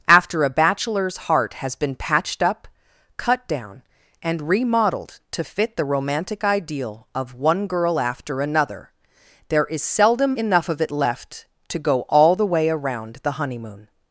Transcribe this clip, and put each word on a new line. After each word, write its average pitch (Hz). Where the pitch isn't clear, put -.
After 170
a 139
bachelor's 185
heart 131
has 135
been 139
patched -
up, 180
cut 254
down 117
and 165
remodeled 214
to 165
fit 214
the 151
romantic 143
ideal 147
of 127
one 165
girl 175
after 127
another, 147
there 151
is 160
seldom 240
enough 202
of 151
it 160
left 139
to 165
go 143
all 156
the 208
way 160
around 127
the 143
honeymoon. 117